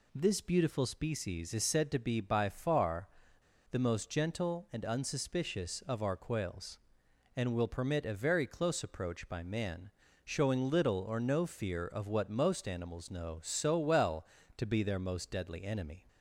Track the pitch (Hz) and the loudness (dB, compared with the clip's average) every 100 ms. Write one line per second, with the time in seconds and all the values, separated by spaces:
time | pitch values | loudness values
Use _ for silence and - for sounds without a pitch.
0 | _ 135 185 202 - 175 160 - 127 - | _ 2 2 2 2 4 4 2 0 0
1 | 156 147 104 85 82 110 - 156 147 143 | -4 -2 -4 -4 -2 -2 2 2 2 0
2 | 117 113 98 107 101 - - 156 90 82 | 0 -2 2 2 2 -2 2 4 4 0
3 | 98 - - _ _ _ _ 123 123 110 | -6 -20 -20 _ _ _ _ 0 2 2
4 | - 151 156 165 175 170 - 117 98 120 | 0 0 0 0 -2 -2 -6 -6 -2 -2
5 | 135 135 - 175 - 101 87 - - 113 | -2 -4 -2 -2 -2 -4 -4 -6 -4 -2
6 | 104 92 - 113 90 95 - - _ _ | 0 -2 -2 -2 -2 -6 -14 -16 _ _
7 | _ _ _ - 123 117 113 - 131 147 | _ _ _ -2 0 2 2 0 0 0
8 | 107 101 135 180 131 - 175 156 - - | 0 -2 2 2 0 0 0 0 -6 -4
9 | 90 82 - 87 85 110 104 82 98 _ | -4 -4 -8 -6 -4 -4 -4 -6 -12 _
10 | _ _ - - 139 127 131 165 147 95 | _ _ -6 2 4 4 4 4 4 2
11 | 98 113 120 147 175 - 101 85 87 107 | 0 0 2 2 0 -2 -2 -2 -2 -4
12 | 101 107 101 110 175 180 - 90 87 85 | 0 0 0 2 2 2 -4 -6 -6 -8
13 | - 90 82 80 - - 151 170 151 160 | -8 -6 -6 -6 -6 -2 2 2 4 4
14 | 101 80 - - - - 110 110 101 95 | 4 0 -8 -20 -20 -8 0 2 2 0
15 | 92 90 - 95 87 85 95 107 78 87 | -2 -4 -4 -6 -6 -8 -4 -4 -4 -10
16 | - _ | -18 _